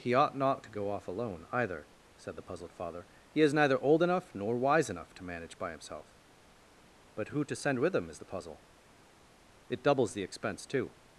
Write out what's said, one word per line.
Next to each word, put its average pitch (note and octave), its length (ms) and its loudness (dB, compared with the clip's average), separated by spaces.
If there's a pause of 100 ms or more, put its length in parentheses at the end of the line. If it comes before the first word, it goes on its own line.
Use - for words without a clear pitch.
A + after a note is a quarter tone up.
"He B2 140 2
ought C3+ 200 4
not C3+ 280 0
to A2 80 -18
go G#2 180 -4
off G2+ 180 -4
alone F#2+ 440 -6
either," F#2 340 -2 (320)
said F2+ 180 -10
the - 120 -14
puzzled F2 260 -12
father. F2 320 -8 (260)
"He D3+ 100 4
is D3 120 8
neither D3 260 4
old D#3 220 6
enough F3 320 0
nor G#2 240 -2
wise C#3 320 4
enough E2+ 240 -8
to - 100 -16
manage E2+ 360 -10
by F#2 100 -4
himself, D#2 480 -14 (960)
but G#2+ 140 -4
who D3 180 -2
to C#3 100 -6
send C#3 220 0
with E3+ 180 2
him F2+ 140 0
is D2+ 80 -14
the - 160 -14
puzzle. F2 300 -10 (1040)
It B2 160 -6
doubles C3+ 300 4
the G2+ 80 -4
expense, F#2 420 -6
too." G#2+ 300 -4 (240)